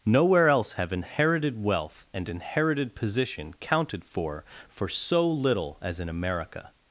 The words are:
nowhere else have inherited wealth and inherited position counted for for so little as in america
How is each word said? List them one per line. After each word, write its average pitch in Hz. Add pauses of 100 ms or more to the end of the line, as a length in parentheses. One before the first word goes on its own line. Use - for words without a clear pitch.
nowhere 165
else 131
have 90
inherited 147
wealth 87
and 92
inherited 139
position 104
counted 156
for 76 (240)
for -
so 170
little 127
as 90
in 85
america 85 (200)